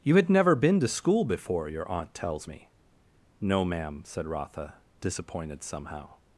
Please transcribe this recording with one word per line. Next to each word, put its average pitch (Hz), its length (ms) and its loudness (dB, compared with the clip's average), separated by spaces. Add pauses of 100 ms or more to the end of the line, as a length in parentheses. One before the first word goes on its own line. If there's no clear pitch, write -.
"You 147 120 4
had 185 140 6
never 185 260 6
been 180 240 4
to 131 80 2
school 202 380 2
before, 87 440 -2
your 107 200 -6
aunt 87 240 -4
tells 80 360 -6
me?" 76 240 -18 (720)
"No, 98 240 2
ma'am," 78 400 -4
said 82 220 -8
Rotha, 76 500 -8 (240)
disappointed 80 640 -8
somehow. 73 560 -12 (180)